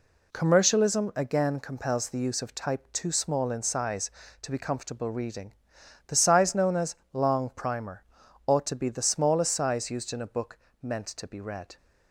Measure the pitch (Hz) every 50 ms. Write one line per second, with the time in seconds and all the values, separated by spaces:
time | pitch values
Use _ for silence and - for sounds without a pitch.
0 | _ _ _ _ _ _ - - 165 165 170 185 196 - - 214 214 208 202 214
1 | 208 202 - - 139 123 - 147 147 143 143 135 - - 135 123 - 139 123 120
2 | - - - 127 123 127 123 - 127 - _ - - 147 135 - _ _ - -
3 | - 175 160 - - - 151 135 131 123 120 113 117 - - 135 120 113 107 98
4 | - - _ - - - - _ - - 135 131 - - 143 127 - - 120 117
5 | 120 113 110 123 120 117 110 101 95 104 _ _ _ _ _ - - - - -
6 | _ - 151 - - 180 170 180 190 185 - 196 185 185 180 175 170 160 - _
7 | _ _ - 131 135 135 135 131 131 123 _ - - 127 120 117 110 101 90 -
8 | _ _ _ _ - - _ - _ - 139 143 139 - 135 123 131 127 117 -
9 | 123 - - - 147 151 156 165 170 160 - - 147 131 123 120 117 - 123 123
10 | 117 - - 120 117 110 _ 120 113 _ - _ _ _ _ _ - 120 120 110
11 | 104 - - - - - - 101 101 107 104 95 90 _ - _ _ _ _ _
12 | _ _